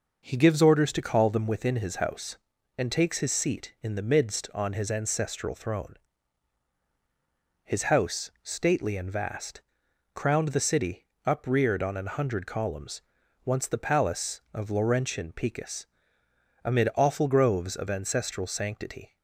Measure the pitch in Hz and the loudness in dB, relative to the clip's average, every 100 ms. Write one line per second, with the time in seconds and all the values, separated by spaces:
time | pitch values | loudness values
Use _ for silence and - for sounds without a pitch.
0 | _ _ - 127 160 151 156 151 151 - | _ _ -8 6 6 8 8 8 4 0
1 | - 117 110 110 110 107 123 127 98 - | 2 4 4 2 0 0 0 -2 -4 -2
2 | - - - - _ _ _ - 127 160 | -4 -4 -14 -14 _ _ _ -6 -2 0
3 | 165 - 143 - - 107 - _ 110 101 | 0 0 -2 -2 -2 -4 -8 _ -4 -4
4 | 107 151 113 - - - 101 101 101 107 | 4 4 4 -4 -8 -4 -2 -2 -2 -4
5 | 107 - 110 - - - 113 107 - - | -2 -4 -4 -4 -8 -6 -6 -6 -6 -16
6 | _ _ _ _ _ _ _ _ _ _ | _ _ _ _ _ _ _ _ _ _
7 | _ _ _ _ _ _ - 107 - 147 | _ _ _ _ _ _ -6 -4 2 2
8 | 90 - - _ - - 165 180 107 98 | 2 -4 -10 _ -14 -2 0 0 0 -4
9 | 92 101 104 - - - _ _ _ _ | -4 -4 -6 -8 -14 -16 _ _ _ _
10 | _ - 147 151 156 135 - 151 92 87 | _ -2 2 2 2 0 0 0 0 -6
11 | _ _ - 147 - 131 131 95 95 98 | _ _ -2 -2 2 2 4 2 -2 -4
12 | 95 - 143 107 87 113 110 76 73 - | -6 -4 -2 -4 -4 -4 -4 -4 -12 -14
13 | _ _ _ _ - 131 - 113 - 151 | _ _ _ _ -4 -2 -2 -6 0 2
14 | 98 87 - - _ 107 104 104 113 123 | 2 -2 -8 -10 _ -8 -2 0 2 2
15 | 131 - 82 - 120 - - - - _ | 0 -6 -8 -4 -6 -6 -10 -12 -14 _
16 | _ _ _ _ _ _ 117 123 110 - | _ _ _ _ _ _ 0 2 2 4
17 | 139 - 147 135 131 95 90 - 98 98 | 2 2 2 4 4 2 -2 -6 -4 -4
18 | 95 127 - - 92 - 104 107 - - | -2 -4 -4 -6 -6 -4 -6 -6 -10 -12
19 | - _ | -18 _